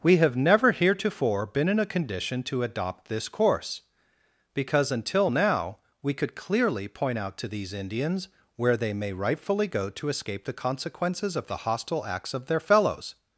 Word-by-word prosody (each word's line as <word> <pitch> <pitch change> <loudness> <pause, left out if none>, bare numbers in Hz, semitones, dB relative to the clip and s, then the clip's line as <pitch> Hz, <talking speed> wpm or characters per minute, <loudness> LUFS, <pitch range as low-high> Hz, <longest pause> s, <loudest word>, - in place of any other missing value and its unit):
We 180 +3 +8
have 160 -6 +5
never 210 - +7
heretofore 190 - +2
been 140 - +1
in 205 +2 +3
a 215 - +3
condition 130 - -3
to 125 -1 -2
adopt 95 -6 -5
this 110 0 -4
course, - - +1 0.7
because 140 +1 +2
until 155 - +2
now 180 - +1 0.2
we 140 0 -1
could - - -4
clearly 205 - 0
point 125 +3 -3
out 95 -3 -6
to - - -5
these 100 -2 -7
Indians 135 - -3 0.3
where 120 0 +3
they 115 -3 -2
may 100 0 -4
rightfully 155 - -1
go 100 - -3
to 145 +9 -6
escape 105 -9 -4
the - - -5
consequences 175 +8 -3
of - - -4
the - - -5
hostile 115 +8 -3
acts - - -5
of 130 -1 -5
their 160 +3 +1
fellows. 205 +5 +3
135 Hz, 175 wpm, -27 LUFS, 110-180 Hz, 0.7 s, We